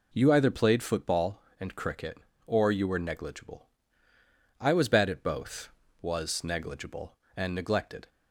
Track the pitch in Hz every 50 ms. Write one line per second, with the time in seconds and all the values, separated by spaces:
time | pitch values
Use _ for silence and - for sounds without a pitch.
0 | _ _ _ 104 123 143 147 147 135 127 - - 113 110 113 120 - - 113 98
1 | - - 90 85 85 98 107 - _ _ _ _ 95 92 - - - - 80 -
2 | - 82 - - _ _ _ _ _ - 113 110 107 104 107 98 98 92 92 87
3 | 87 82 80 - - 73 71 - - - - - _ _ _ _ _ _ _ _
4 | _ _ _ _ _ _ _ _ _ _ _ _ - 139 165 180 143 113 - 107
5 | 101 92 92 - _ 87 76 67 - - - - - - _ _ _ _ _ _
6 | - 85 85 82 80 - - - - 85 85 82 76 76 71 - - 76 - -
7 | - - _ _ _ _ _ - 95 92 90 90 - - 107 98 - _ - -
8 | - _ _ _ _ _